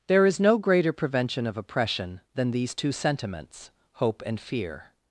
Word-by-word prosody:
There 195 +1 +7
is 195 -1 +3
no 210 +3 +7
greater 185 -6 +4
prevention 125 -5 -2
of 110 -1 -5
oppression 100 -4 -3
than 125 -2 -1
these 125 0 -2
two 145 - -1
sentiments, 115 - -4 0.2
hope 110 -2 -2
and 115 -2 -4
fear. - - -7
125 Hz, 165 wpm, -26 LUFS, 110-165 Hz, 0.2 s, There